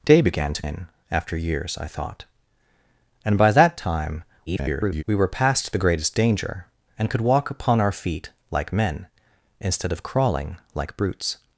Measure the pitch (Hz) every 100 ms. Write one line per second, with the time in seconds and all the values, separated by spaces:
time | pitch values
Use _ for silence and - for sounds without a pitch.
0 | - 160 110 78 73 76 73 80 87 _
1 | _ 82 - 82 82 73 85 - 82 -
2 | 73 - - _ _ _ _ _ _ _
3 | _ _ 110 101 107 113 165 - - 80
4 | 78 80 - _ - 87 67 69 104 78
5 | 78 101 95 - 131 131 - 98 90 85
6 | 78 - 117 104 - 90 - _ _ -
7 | 110 120 117 135 - - - 117 101 -
8 | 90 78 - _ _ 76 73 98 107 73
9 | 95 _ _ _ _ _ 95 - 87 82
10 | - 131 131 71 73 82 _ 73 71 -
11 | 98 - - - _